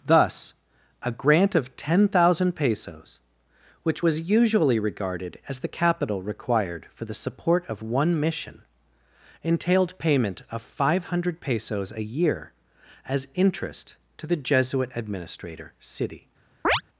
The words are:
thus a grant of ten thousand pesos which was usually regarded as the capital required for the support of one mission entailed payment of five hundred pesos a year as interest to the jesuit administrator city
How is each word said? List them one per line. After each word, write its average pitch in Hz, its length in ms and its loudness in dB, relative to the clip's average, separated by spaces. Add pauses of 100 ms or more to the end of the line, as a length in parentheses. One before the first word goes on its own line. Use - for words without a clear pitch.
thus 147 500 2 (480)
a 123 80 -2
grant 160 440 4
of 131 200 0
ten 185 320 2
thousand 180 460 2
pesos 104 680 -4 (640)
which 165 200 -2
was 165 260 0
usually 202 500 4
regarded 92 600 -4 (100)
as 131 120 -8
the - 80 -4
capital 127 560 0
required 101 720 -2
for - 100 -10
the 110 100 -8
support 170 540 -2
of 113 140 -8
one 143 360 0
mission - 440 -4 (800)
entailed 175 560 2
payment 131 520 2
of 117 120 -6
five 160 440 0
hundred 175 340 -4
pesos 107 520 -4
a 110 120 -6
year 110 480 -2 (560)
as 135 260 -4
interest 180 640 -2 (220)
to - 80 -12
the 165 100 0
jesuit 131 580 0
administrator 90 840 -8
city - 480 -8 (720)